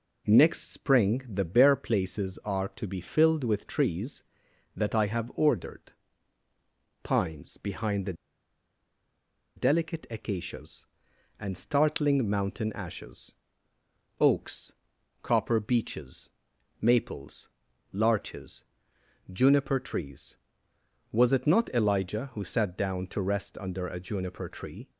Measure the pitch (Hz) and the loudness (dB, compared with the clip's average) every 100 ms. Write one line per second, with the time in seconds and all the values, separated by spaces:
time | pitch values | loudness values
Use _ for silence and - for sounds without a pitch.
0 | _ _ - 113 160 - - - - 135 | _ _ 4 6 6 2 -4 -6 2 4
1 | 101 117 123 98 85 110 139 135 - 107 | 4 0 -2 -4 0 4 6 4 0 0
2 | 95 - 95 90 107 98 98 - 98 92 | 0 -2 -2 -4 -4 -4 -4 -6 -6 -6
3 | - - 160 160 117 104 - - 127 85 | -2 2 4 2 0 -2 -2 -2 0 0
4 | 123 - _ _ _ _ _ - 107 113 | -4 -8 _ _ _ _ _ -4 0 0
5 | 104 117 117 - 151 104 - - - _ | 0 -2 -4 0 2 2 -4 -12 -20 _
6 | _ _ _ _ _ _ _ _ _ _ | _ _ _ _ _ _ _ _ _ _
7 | - 127 87 76 - - 101 92 107 101 | 0 0 0 -6 -12 -8 -6 -4 -2 0
8 | 95 87 _ _ _ _ _ _ _ _ | -2 -6 _ _ _ _ _ _ _ _
9 | _ _ _ _ _ - 123 165 160 165 | _ _ _ _ _ -2 2 2 0 -8
10 | - 113 - 92 - 69 73 - - _ | -6 -6 -2 -4 -4 -10 -10 -12 -14 _
11 | _ _ _ _ 104 92 - 139 151 - | _ _ _ _ -4 -4 0 2 2 2
12 | 147 139 107 101 98 - 110 110 92 - | 2 2 2 0 0 -2 -4 -4 -8 -8
13 | 110 - - _ _ _ _ _ _ _ | -10 -10 -12 _ _ _ _ _ _ _
14 | _ _ 147 92 - - - _ _ _ | _ _ 2 2 -2 -8 -8 _ _ _
15 | _ _ - 117 110 117 104 120 - 98 | _ _ 0 0 2 -2 2 0 0 -10
16 | 67 - - _ _ _ _ _ 113 120 | -10 -12 -14 _ _ _ _ _ 2 2
17 | - 73 71 - - _ _ _ _ 95 | 0 -10 -8 -12 -14 _ _ _ _ 0
18 | 113 107 - 73 67 - _ _ _ _ | 2 2 -2 -12 -12 -14 _ _ _ _
19 | _ _ - 92 131 143 - 135 - 98 | _ _ -14 2 4 4 2 -4 -2 -6
20 | 71 67 - - _ _ _ _ _ _ | -4 -8 -10 -12 _ _ _ _ _ _
21 | _ 107 123 131 147 180 233 123 104 101 | _ 2 4 4 4 4 2 2 4 2
22 | 95 107 135 110 98 117 101 87 98 92 | 0 -4 -4 -6 -2 0 0 0 -2 -2
23 | 92 - 95 101 - - 95 92 90 90 | -2 -2 0 0 -2 -6 -6 -4 -4 -6
24 | 92 101 92 - 87 - 80 82 135 | -4 -4 -4 -6 -10 -8 -10 -10 -12